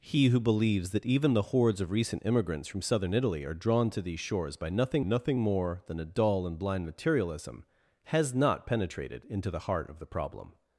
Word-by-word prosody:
He 140 -5 +4
who 125 +1 +5
believes 110 -5 +2
that 105 +3 -2
even 135 +2 +4
the 105 +2 0
hordes 115 -6 +4
of 95 -2 -3
recent 110 -1 -1
immigrants 90 - 0
from 95 - -7
southern 95 -2 0
Italy 110 - +1
are 80 - -5
drawn 115 +6 +2
to 105 - -4
these 85 -3 -7
shores - - -3
by 80 - -6
nothing 130 - +1
nothing 125 +2 +1
more 90 -5 0
than 80 0 -7
a - - -6
dull 95 +2 +1
and 85 -2 -6
blind 95 -2 -2
materialism 85 - -2 0.4
has 155 -5 +2
not 140 +2 +3
penetrated 110 - -4
into 100 -1 -4
the 85 -3 -5
heart - - -3
of 75 +2 -17
the - - -10
problem. - - -8
105 Hz, 205 wpm, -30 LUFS, 85-120 Hz, 0.4 s, who